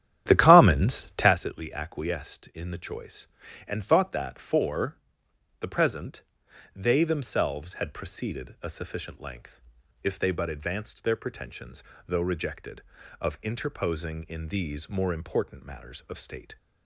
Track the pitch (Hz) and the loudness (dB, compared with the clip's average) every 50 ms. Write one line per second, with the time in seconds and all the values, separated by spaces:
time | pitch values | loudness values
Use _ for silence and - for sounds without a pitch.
0 | _ _ _ _ _ - 98 - - 147 170 175 139 92 73 71 95 - - - | _ _ _ _ _ 4 4 8 12 12 12 12 12 10 6 6 4 4 4 2
1 | - - - - - 101 90 - - - - - 82 76 - 73 78 78 - - | 0 -4 -4 2 4 4 4 4 -2 -6 -6 -6 -12 -10 -8 -10 -10 -8 -8 -6
2 | 78 85 87 78 73 - - - - - _ 85 85 87 87 82 - - - 57 | -4 -4 -4 -6 -6 -10 -12 -12 -14 -14 _ -8 -8 -6 -8 -8 -8 -10 -10 -10
3 | - - - - - _ _ _ - - - - - - - 107 98 - 156 185 | -10 -12 -12 -14 -14 _ _ _ -20 -20 -20 -18 -10 -6 -6 -6 4 6 6 6
4 | 185 - - 73 69 64 - - - - - 156 107 71 73 80 104 143 - _ | 6 2 -2 -4 -4 -4 -8 -12 -6 0 0 2 2 2 0 -2 -2 -2 -4 _
5 | _ _ _ _ _ _ _ _ _ _ _ _ - 98 - - 165 139 78 73 | _ _ _ _ _ _ _ _ _ _ _ _ -10 -6 0 2 2 2 0 -4
6 | 82 139 - - _ _ _ _ _ _ - - - - _ 98 95 120 123 151 | -8 -10 -12 -16 _ _ _ _ _ _ -20 -20 -20 -20 _ -2 0 2 4 4
7 | 165 156 156 110 - - - 113 87 73 71 73 73 87 - - - 73 - - | 2 2 0 0 0 0 2 0 0 0 -2 -6 -8 -8 -6 -6 -8 -8 -8 -8
8 | - - - - - 107 80 69 64 - - _ - 82 - - - - - 90 | -6 -4 -4 -2 -2 -4 -4 -6 -8 -12 -14 _ -6 -4 -4 -4 -4 -4 -6 -6
9 | - - 67 - 71 67 64 60 - - - - - - _ - _ _ _ _ | -6 -8 -10 -12 -12 -12 -12 -12 -18 -20 -20 -20 -20 -20 _ -20 _ _ _ _
10 | - 98 92 - - 95 90 85 87 82 78 73 - 90 92 104 107 - - - | -4 -4 -2 0 0 0 0 0 -2 -4 -4 -6 -6 -6 -6 -4 -2 -4 -4 -2
11 | - 113 113 - - 127 - - 60 60 - - 62 62 64 - - - - - | -2 -2 -2 -2 -4 -8 -8 -8 -12 -10 -12 -14 -14 -12 -14 -14 -16 -16 -20 -20
12 | - - 87 87 87 90 90 80 - 78 - - - - - - - _ - - | -8 -4 -2 0 0 0 -2 -2 -4 -6 -6 -8 -14 -14 -14 -14 -20 _ -20 -20
13 | - - - - - 80 - - - 110 113 - - 147 - - 104 87 82 80 | -20 -20 -12 -4 -4 -4 -4 -4 -6 -4 -4 -4 -6 -6 -4 -2 -2 -2 -2 -2
14 | 85 80 78 80 80 - 82 80 80 80 104 98 87 76 73 76 - - - 95 | -4 -6 -8 -8 -8 -10 -8 -8 -6 -4 -4 -4 -4 -4 -6 -6 -8 -6 -2 -2
15 | 95 92 85 80 78 - - 123 104 - - 65 - 69 67 60 62 60 64 - | -2 -2 -2 -4 -8 -4 -2 -2 -2 -2 -10 -16 -14 -14 -14 -14 -14 -14 -14 -14
16 | - - - - - - 67 64 - - - _ _ _ _ _ _ | -12 -10 -6 -4 -4 -4 -6 -10 -14 -16 -20 _ _ _ _ _ _